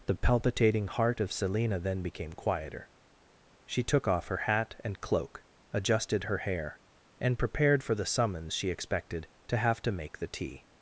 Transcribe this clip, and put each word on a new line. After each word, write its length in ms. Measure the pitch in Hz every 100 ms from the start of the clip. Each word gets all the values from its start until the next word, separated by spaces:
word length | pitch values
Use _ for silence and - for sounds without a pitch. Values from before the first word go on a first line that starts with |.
| -
The 80 |
palpitating 720 | 95 - 123 123 - 113 107 101
heart 320 | - 117 123
of 120 | 98
Selina 460 | - 95 104 117 95
then 220 | 92 95
became 320 | 87 - 80
quieter: 560 | - 107 85 76 - - _ _ _ _ _ _ _ -
she 180 | -
took 240 | 117 143 -
off 200 | 87 -
her 100 | 92
hat 420 | - 107 113 -
and 180 | 113 95
cloak, 440 | - 95 67 - _ _ _
adjusted 500 | 110 101 110 - 104
her 140 | - 98
hair, 420 | - 90 76 - _ _ _ _
and 180 | 127 123
prepared 460 | 123 - 147 143
for 100 | -
the 120 | 107 95
summons 480 | - 117 87 80
she 160 | - 95
expected 580 | 85 - 90 - 85 78 _ -
to 100 | 117
have 240 | 120 117
to 100 | 120
make 280 | 95 76 -
the 80 | -
tea. 400 | - 76 67 _ _